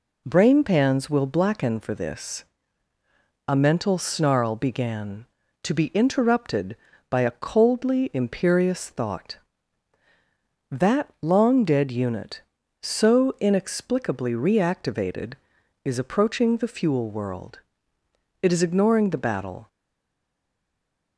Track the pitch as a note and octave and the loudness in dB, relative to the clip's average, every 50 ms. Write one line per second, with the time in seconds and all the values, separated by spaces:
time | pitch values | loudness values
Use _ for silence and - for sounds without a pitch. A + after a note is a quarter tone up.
0 | _ _ _ _ _ B2+ D3 F3 G3+ B3 C#4 D4 D4 - F#3+ D3 C#3 C3+ C3+ C3+ | _ _ _ _ _ 0 4 6 6 6 6 4 4 4 2 4 4 4 2 0
1 | C3+ - D3 C#3+ C#3 C3+ C3+ D#3+ F#3 G3+ A3 - - A#2+ A2+ A2 - - G#2+ - | 0 0 0 0 0 0 0 0 0 0 -2 -2 -2 -2 -2 -4 -4 -8 -6 -6
2 | F2+ D#2 - - - - - - - _ _ _ _ _ _ _ _ _ _ _ | -6 -6 -6 -10 -12 -12 -12 -14 -14 _ _ _ _ _ _ _ _ _ _ _
3 | _ _ _ _ _ _ _ _ _ - C#3 C#3 C#3 C#3+ D#3+ E3+ - G#3 F#3+ E3+ | _ _ _ _ _ _ _ _ _ -2 0 2 4 4 2 2 0 -2 -2 -2
4 | - - - - D#3+ C#3+ C3+ B2+ A#2+ A2+ A2+ A2 - C3+ A2+ - B2 A#2 A2+ G#2+ | -2 -6 -4 0 0 2 2 2 0 -2 -2 -2 -4 -4 -2 -2 -4 -4 -4 -6
5 | G#2 G#2 G2 G#2 A#2 _ _ _ _ _ _ _ - - D#3 D3 D#3 - - G3 | -8 -8 -10 -12 -16 _ _ _ _ _ _ _ -8 -4 -2 -2 -2 0 0 0
6 | A#3 C4 - - A#3+ A#3 A#3 A#3 - - - G#2 F#2+ F#2+ - _ _ _ _ _ | 0 2 0 0 2 2 0 0 -2 -4 -4 -4 -4 -6 -12 _ _ _ _ _
7 | _ _ - B2+ B2 A#2+ - _ - - - A3 A3 A#3+ B3+ A#3+ - B3+ C4 C4 | _ _ 0 0 0 0 -2 _ -14 0 4 4 4 4 4 0 -2 -2 0 0
8 | C4 - - C3 B2 A#2 - - - F3 F3 F3+ F3+ F3+ F3+ - - - _ - | -2 -2 -2 -4 -4 -4 -4 -2 0 2 2 2 2 0 -2 -6 -10 -12 _ -6
9 | A#2+ G#2+ F#2+ - - - - - _ _ _ _ _ _ _ _ _ _ _ _ | -6 -6 -6 -8 -10 -16 -20 -20 _ _ _ _ _ _ _ _ _ _ _ _
10 | _ _ _ _ _ _ _ _ _ _ _ _ _ _ C#3 B2 F3 G3+ B3 D4 | _ _ _ _ _ _ _ _ _ _ _ _ _ _ -2 0 2 2 2 0
11 | C#4+ _ _ _ - D#3 F3+ G3+ A3 A#3 C4 C4 A3 E3 D3 C#3 C#3+ C3+ A#2+ A#2+ | -2 _ _ _ -2 2 4 4 4 4 4 2 2 2 2 2 2 0 -2 -2
12 | B2+ B2 A#2 G#2 G2 - - - _ _ _ _ _ _ _ _ - - - - | -2 -2 -2 -4 -8 -12 -16 -20 _ _ _ _ _ _ _ _ -12 -10 -2 2
13 | A3 A3 A#3 B3+ C4 C4 - _ - G3+ G3+ F#3+ F#3 - - - - - B3 C4 | 4 4 4 4 2 0 -2 _ 0 0 0 0 -2 -6 -12 -12 -6 -4 -4 -4
14 | - - C#3 - B2+ B2 A#2 A#2 B2+ F3+ A3+ A3 F3 E3+ F#3 _ - C#3 G#2+ A2+ | -2 -4 -6 -4 -4 -4 -2 0 0 2 2 2 2 0 -2 _ -6 -6 -4 -2
15 | G2 F2+ - - F2+ A#2 - _ _ _ _ _ _ _ _ _ _ C#3 B2 A#2+ | -4 -4 -4 -8 -10 -10 -12 _ _ _ _ _ _ _ _ _ _ -4 -4 -4
16 | C3 _ - G3+ G#3 A3 - - A#3+ A3+ A#3 A3+ - A3+ - - - D#3+ C3+ B2 | -6 _ 0 0 0 0 2 0 0 0 2 0 -4 -8 -4 -2 0 0 0 0
17 | A#2 A2 G2+ G#2+ G#2 G2 F#2 F#2 F2+ - - - _ _ _ _ _ _ _ _ | -2 -4 -6 -6 -6 -6 -8 -10 -12 -16 -20 -20 _ _ _ _ _ _ _ _
18 | _ _ _ _ _ _ _ _ - F#3 F3+ E3+ F3+ E3 F3 F#3+ G3+ A3 A3+ A3 | _ _ _ _ _ _ _ _ 0 0 2 2 0 0 2 2 4 4 4 2
19 | G#3+ G3 D#3+ C3+ B2 A#2+ G#2+ F#2+ F#2+ F#2+ F#2 G2 A2+ _ _ _ _ _ _ _ | 2 0 -2 -2 -2 -4 -4 -4 -6 -8 -12 -14 -16 _ _ _ _ _ _ _
20 | _ _ _ _ _ _ _ _ _ _ _ _ _ _ _ _ _ _ _ _ | _ _ _ _ _ _ _ _ _ _ _ _ _ _ _ _ _ _ _ _
21 | _ _ _ | _ _ _